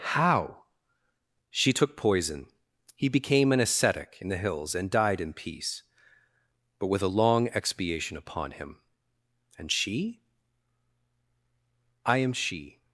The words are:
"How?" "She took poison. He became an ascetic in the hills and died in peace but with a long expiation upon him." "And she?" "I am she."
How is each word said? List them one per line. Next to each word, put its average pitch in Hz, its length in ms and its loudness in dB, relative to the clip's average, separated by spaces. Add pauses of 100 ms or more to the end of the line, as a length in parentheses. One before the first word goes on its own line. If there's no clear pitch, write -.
(140)
"How?" 151 480 2 (880)
"She - 220 2
took - 220 2
poison. 80 520 0 (480)
He 147 120 -2
became 139 440 4
an 131 80 4
ascetic - 640 0
in 92 80 -6
the 95 80 -2
hills 85 360 -4
and 92 160 -4
died 104 300 2
in 80 140 -6
peace - 500 -10 (960)
but 98 80 -2
with 95 140 0
a 95 120 0
long 117 360 4
expiation 85 680 -4
upon 73 360 -8
him." 73 300 -14 (760)
"And 80 120 -14
she?" 180 520 -4 (1800)
"I 123 140 4
am 127 120 0
she." 80 480 -8 (140)